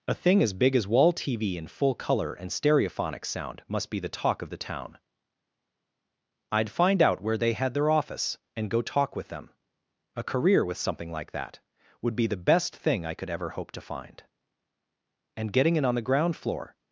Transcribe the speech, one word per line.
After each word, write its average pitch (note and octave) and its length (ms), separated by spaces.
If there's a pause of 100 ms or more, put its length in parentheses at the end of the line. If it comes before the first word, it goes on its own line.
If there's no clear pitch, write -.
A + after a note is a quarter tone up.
A A#2 80
thing F#3+ 260
as G#2+ 120
big B2+ 220
as G#2+ 120
wall C3 240
T C#3+ 240
V G#2 220
in D#2+ 100
full C#3 260
color F#2+ 400
and F2+ 160
stereophonic G2+ 720
sound - 440
must G#2+ 240
be G#2 80
the E2+ 100
talk - 320
of E2+ 80
the F2 80
town. C#2+ 400 (1500)
I'd G#2+ 180
find F3+ 320
out F#2+ 180
where A2 160
they A2+ 180
had B2 200
their D3 160
office - 480 (180)
and A2 140
go A2+ 120
talk - 340
with F#2 120
them. D2 220 (680)
A A2+ 60
career C#3 420
with F2 140
something E2+ 320
like D#2 220
that C2+ 260 (420)
would A#2 140
be A2 140
the G2 80
best D3 400
thing A2 280
I E2 120
could F2 120
ever F2 220
hope - 220
to - 80
find. - 420 (1120)
And A2 160
getting C#3+ 240
in D3 80
on B2 120
the A2+ 120
ground D3+ 280
floor! - 400 (160)